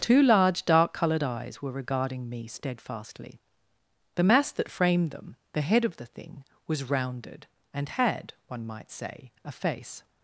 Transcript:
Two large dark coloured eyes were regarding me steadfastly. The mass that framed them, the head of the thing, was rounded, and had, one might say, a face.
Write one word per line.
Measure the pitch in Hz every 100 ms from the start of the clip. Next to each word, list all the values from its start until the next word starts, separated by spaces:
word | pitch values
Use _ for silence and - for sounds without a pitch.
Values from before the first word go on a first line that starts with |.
Two | - 262
large | 269 208 185 175
dark | - 165 165
coloured | - 160 160
eyes | 139 120 117 110
were | 139
regarding | 131 127 135 131 127 120
me | 120 117
steadfastly. | - 139 120 - 113 110 - 123 123 _ _ _ _ _ _ _
The | -
mass | 185 247 285
that | - -
framed | - 180 175 165
them, | - - - _
the | 156
head | 147 226
of | 220 -
the | 117
thing, | - - - - _
was | - 151 127
rounded, | 135 127 123 - - - _ _
and | 139 143
had, | - 240 131 - _ _
one | 120
might | 113 110 -
say, | - 113 - 127 _
a | -
face. | - 175 127 120 - _ _